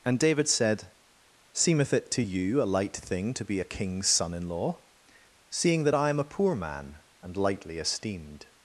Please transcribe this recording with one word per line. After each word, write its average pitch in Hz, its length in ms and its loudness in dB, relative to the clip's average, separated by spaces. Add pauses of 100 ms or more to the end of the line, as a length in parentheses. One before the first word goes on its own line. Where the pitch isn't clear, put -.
And 123 160 2
David 151 280 4
said, 107 420 2 (640)
Seemeth 151 400 2
it 123 180 0
to - 100 0
you 98 420 2
a - 20 2
light 98 320 0
thing 95 380 -4
to 117 100 -6
be 98 160 -2
a 90 60 -2
king's 95 440 -4
son 85 260 0
in 87 140 -6
law, 98 360 -4 (680)
seeing 165 340 2
that 147 120 4
I 147 160 2
am 147 80 0
a 143 60 0
poor 185 300 0
man, 73 440 -8 (240)
and 92 140 -10
lightly 98 420 -2
esteemed? 80 720 -6 (160)